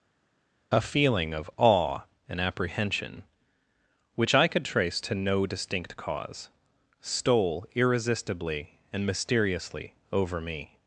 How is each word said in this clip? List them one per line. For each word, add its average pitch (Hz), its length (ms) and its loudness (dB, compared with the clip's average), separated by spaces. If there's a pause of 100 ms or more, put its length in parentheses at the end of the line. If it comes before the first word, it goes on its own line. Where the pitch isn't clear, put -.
(760)
A 113 60 6
feeling 107 540 2
of 78 240 -6
awe 90 400 4 (280)
and 87 140 -6
apprehension, 92 840 -4 (880)
which 117 180 2
I 147 140 8
could 147 180 -2
trace 87 360 0
to - 120 -6
no 98 320 2
distinct 92 520 -6
cause, - 520 -8 (500)
stole 101 760 0
irresistibly 107 1040 0 (120)
and 101 140 -2
mysteriously 95 880 -2 (180)
over 90 300 0
me. 80 460 -10